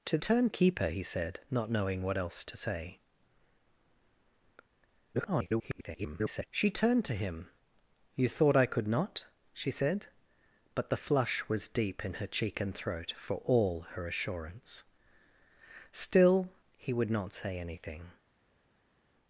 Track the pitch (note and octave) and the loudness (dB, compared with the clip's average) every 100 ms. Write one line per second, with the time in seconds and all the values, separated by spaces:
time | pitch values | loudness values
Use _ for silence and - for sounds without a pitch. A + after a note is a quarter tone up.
0 | - D#3 - A#3 B3 - F#3 F3+ F2+ F2 | -2 -2 4 4 4 6 4 6 -2 0
1 | F2+ F#2+ E2 - - B2 G#2+ A2+ F#2+ F#2+ | -2 -2 -4 -6 -4 -2 0 0 0 0
2 | F#2 F#2+ F2 - - - - F2 E2+ - | 0 -2 -2 -6 -8 -6 -4 -4 -8 -14
3 | _ _ _ _ _ _ _ _ _ _ | _ _ _ _ _ _ _ _ _ _
4 | _ _ _ _ _ - _ _ _ _ | _ _ _ _ _ -20 _ _ _ _
5 | _ - - D#3+ F#2 A2+ - - - D#2+ | _ -6 0 -2 0 -2 -2 -10 -8 -8
6 | G2+ - G#2+ - - - G#3 - A3+ B3 | -8 -4 -4 -4 -6 0 0 2 2 2
7 | - G2+ F#2+ E2 - _ _ _ _ _ | 0 -2 -2 -4 -12 _ _ _ _ _
8 | _ - B2+ - D3+ C3+ B2+ - G#2 A#2 | _ -2 -2 4 6 6 4 2 2 0
9 | F#3+ - - _ _ - C#3 - C#3 G3 | 0 -6 -14 _ _ -6 -6 0 0 0
10 | - _ _ _ _ _ _ - - B2+ | -6 _ _ _ _ _ _ -6 -2 -4
11 | - C#3+ A#2 - - A2 - - G#2 - | 2 2 2 -2 -2 -4 -2 -2 -2 -2
12 | G2 E2+ G2+ - G#2+ - G2+ F#2 - E2+ | -6 -6 -6 -2 -4 -2 -4 -4 -6 -6
13 | E2 - - G2 - B2 G2 E2 E2+ - | -8 -12 -6 -4 2 4 4 -2 -8 -8
14 | E2+ - - F2+ D#2+ F#2+ - - - _ | -6 -4 -4 -6 -8 -12 -12 -12 -14 _
15 | _ _ _ _ _ _ - - - - | _ _ _ _ _ _ -20 -20 -12 -6
16 | - F#3 F3+ F#3 F#3 - _ _ - A#2+ | 4 8 8 6 0 -14 _ _ -2 0
17 | A2 A2 F2+ - G2+ F#2 E2+ D#2+ - D#2 | 2 0 -2 -6 -6 -6 -6 -8 -10 -10
18 | F2 - _ _ _ _ _ _ _ _ | -14 -20 _ _ _ _ _ _ _ _
19 | _ _ | _ _